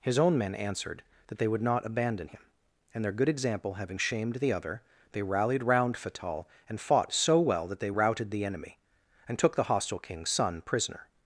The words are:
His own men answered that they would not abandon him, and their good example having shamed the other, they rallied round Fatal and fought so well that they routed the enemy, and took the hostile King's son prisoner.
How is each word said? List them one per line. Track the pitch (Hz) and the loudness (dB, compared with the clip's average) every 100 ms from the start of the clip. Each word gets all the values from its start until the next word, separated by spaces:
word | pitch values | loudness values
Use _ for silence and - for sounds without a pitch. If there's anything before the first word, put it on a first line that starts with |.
His | - 123 | 0 4
own | 170 151 | 4 4
men | 98 | 0
answered | 98 101 95 - 85 _ _ - | -4 -6 -6 -8 -12 _ _ -16
that | 110 | -2
they | 110 | 0
would | 110 | 0
not | 120 120 | 0 0
abandon | 113 113 120 104 80 | -2 -2 -2 -4 -10
him, | - _ _ _ _ _ | -16 _ _ _ _ _
and | 113 | -4
their | 107 | -4
good | 101 139 | 0 0
example | 147 127 104 98 | 2 0 -2 -4
having | 95 95 95 | -4 -4 -2
shamed | - 113 113 120 | -2 -2 -2 0
the | 139 | 0
other, | 92 82 107 _ _ _ | 0 -4 -8 _ _ _
they | 104 | -6
rallied | 98 98 110 131 | 0 2 2 0
round | 120 123 123 113 | 4 4 4 -2
Fatal | - - 90 78 - - _ | -8 -8 -6 -6 -8 -20 _
and | 104 | -10
fought | - 135 - | 4 4 4
so | - - 165 | 0 4 6
well | 160 87 87 | 4 2 -2
that | 98 | -4
they | 101 | -2
routed | 101 107 113 104 | 2 2 2 -4
the | 104 | -4
enemy, | 101 92 - - _ _ _ _ - | -4 -6 -10 -18 _ _ _ _ -8
and | 123 | 2
took | 160 - | 4 4
the | |
hostile | - 104 - 95 | 2 2 0 -6
King's | - 87 82 | -6 -8 -2
son | - 104 85 | 0 0 0
prisoner. | - 123 - - - _ | -2 -2 -2 -8 -20 _